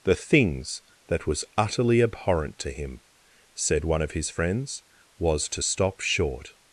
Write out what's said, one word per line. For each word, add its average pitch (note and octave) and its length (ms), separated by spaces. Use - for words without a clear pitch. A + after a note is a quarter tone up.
'The F#2 120
things E2+ 640
that - 200
was - 180
utterly A#2 440
abhorrent E2+ 560
to D2 140
him,' C2 300
said - 300
one D#2+ 180
of D2+ 100
his D#2 180
friends, G2 540
'was D#2+ 300
to - 120
stop F#2+ 420
short.' - 540